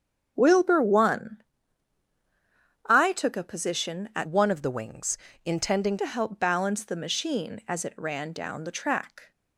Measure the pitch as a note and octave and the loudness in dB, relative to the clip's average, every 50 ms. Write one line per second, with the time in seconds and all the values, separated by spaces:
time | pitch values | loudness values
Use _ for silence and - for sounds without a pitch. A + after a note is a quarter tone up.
0 | _ _ _ _ _ _ _ - A#3 D4+ F4+ F#4 F4+ F#4 F4+ E4 B3+ G3+ G3+ G#3 | _ _ _ _ _ _ _ 4 6 8 8 6 6 4 4 4 4 4 6 6
1 | A3+ G3 - - - - A3 _ _ _ _ _ _ _ _ _ _ _ _ _ | 4 4 2 -2 -6 -14 -16 _ _ _ _ _ _ _ _ _ _ _ _ _
2 | _ _ _ _ _ _ _ _ _ _ _ _ _ _ _ _ _ - - C4 | _ _ _ _ _ _ _ _ _ _ _ _ _ _ _ _ _ 4 6 6
3 | D#4+ F#4+ F#4 - - B3 - G3 F3 - - E3+ - F3 F3 - - F3 E3 F3+ | 6 4 2 0 -2 -2 -2 -4 -10 -8 -10 -6 -4 -4 -2 -2 -4 -6 -6 -8
4 | G3+ A3 _ - D#3+ D#3+ D#3 G3 G#3 G#3 F#3+ D3+ C#3+ C3+ B2 A#2+ A2 G#2+ - A#2+ | -10 -6 _ -6 -6 0 4 4 4 4 2 0 -2 -4 -4 -4 -8 -10 -12 -8
5 | - - - - - - - _ _ E3+ E3+ E3 - - G3 G3 G3 G3+ G3+ G3 | -6 -6 -6 -6 -10 -20 -20 _ _ -2 -2 -2 0 0 0 2 2 0 0 0
6 | G4 C#4+ - A#3+ A3 A3 G#3 _ F#3+ F3+ F3 F3+ F#3+ G3 G#3 G#3 - - F#3+ E3+ | -4 -4 -2 -4 -4 -4 -2 _ 0 0 2 0 0 -2 -2 -4 -4 -6 -6 -6
7 | D3+ E3 - - - D#4+ D4 A3 D#3 - - - _ - F3 E3+ - - - - | -4 -4 -6 -4 -2 -2 -2 -2 -4 -6 -12 -14 _ -8 -6 -6 -6 -8 -10 -8
8 | - D#3 D3 C#3 D3 D#3+ E3 - - - - D3 D#3+ F3 - - - D4 C4+ - | -8 -6 -6 -6 -8 -8 -8 -8 -8 -8 -8 -8 -10 -10 -10 -6 -4 -2 -2 -2
9 | - - _ - - _ _ _ _ _ _ | -4 -10 _ -20 -20 _ _ _ _ _ _